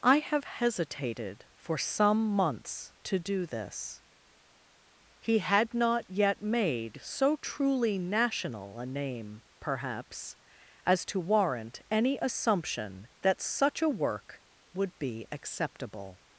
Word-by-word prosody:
I 260 Hz, +3 st, +9 dB
have 295 Hz, -1 st, 0 dB
hesitated 140 Hz, -, -2 dB
for 160 Hz, -2 st, -4 dB
some 210 Hz, +4 st, +4 dB
months 190 Hz, -, -1 dB
to 190 Hz, -, 0 dB
do 185 Hz, +1 st, -1 dB
this. 115 Hz, -, -7 dB, 1.2 s
He 225 Hz, 0 st, +3 dB
had 210 Hz, +4 st, +3 dB
not 235 Hz, 0 st, +3 dB
yet 200 Hz, +1 st, +3 dB
made 175 Hz, -, 0 dB
so 280 Hz, +3 st, +3 dB
truly 260 Hz, -9 st, +1 dB
national 175 Hz, -, -1 dB
a 120 Hz, -, -5 dB
name, 120 Hz, -6 st, -6 dB, 0.2 s
perhaps, -, -, -5 dB, 0.5 s
as 185 Hz, 0 st, +5 dB
to 195 Hz, -, -1 dB
warrant 165 Hz, -, +1 dB
any 245 Hz, +6 st, +3 dB
assumption 140 Hz, -, 0 dB
that 190 Hz, 0 st, +3 dB
such 285 Hz, +3 st, +2 dB
a 320 Hz, -, +5 dB
work 295 Hz, -, -2 dB, 0.3 s
would 195 Hz, -1 st, -2 dB
be 115 Hz, -6 st, -4 dB
acceptable. 95 Hz, -2 st, -6 dB
190 Hz, 115 wpm, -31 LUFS, -, 1.2 s, I